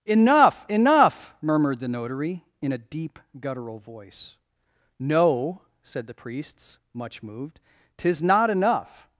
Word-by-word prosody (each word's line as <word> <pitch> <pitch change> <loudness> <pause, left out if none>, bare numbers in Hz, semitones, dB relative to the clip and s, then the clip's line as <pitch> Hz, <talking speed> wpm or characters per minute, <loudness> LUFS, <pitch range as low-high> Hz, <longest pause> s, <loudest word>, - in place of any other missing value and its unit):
"Enough! 225 +7 +5
Enough!" 255 +9 +3
murmured 150 -4 0
the 130 - -9
notary, 135 +9 -7 0.2
in 140 - -4
a 130 - -5
deep, 150 +7 -12 0.2
guttural 125 -5 -10
voice. 105 -3 -18 0.6
"No," 155 +3 0 0.2
said 115 - -11
the 120 - -15
priests, 125 +5 -14 0.2
much 120 -1 -13
moved, 120 +8 -14 0.4
"'tis 175 -2 -2
not 205 +6 +3
enough! 210 +4 -2
145 Hz, 125 wpm, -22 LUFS, 120-185 Hz, 0.6 s, Enough